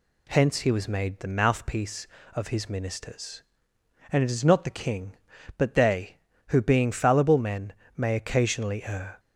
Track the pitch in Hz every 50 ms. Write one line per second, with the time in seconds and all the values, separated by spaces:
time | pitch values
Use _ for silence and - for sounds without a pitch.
0 | _ _ _ _ _ - - 147 139 147 - - - 131 113 107 98 - 104 95
1 | 98 95 98 - - 95 95 101 104 113 120 - - - - 113 104 101 - -
2 | - _ - - - - - - 110 - 123 110 104 - 101 95 95 95 - -
3 | - - - - - - - - _ _ _ _ _ _ _ _ _ _ _ _
4 | - - - 143 131 123 123 117 123 156 185 180 - 123 - - - 135 110 95
5 | 92 101 - _ _ _ - - - - - - 139 113 - 135 123 110 98 92
6 | 92 - _ _ _ _ _ _ _ - - 135 110 - 135 127 127 120 113 -
7 | - 123 127 143 147 147 156 139 117 104 101 98 98 101 - _ _ _ _ -
8 | 127 113 113 110 - - - 127 120 110 - - 113 101 101 107 - 110 104 95
9 | 92 98 - _ _ _ _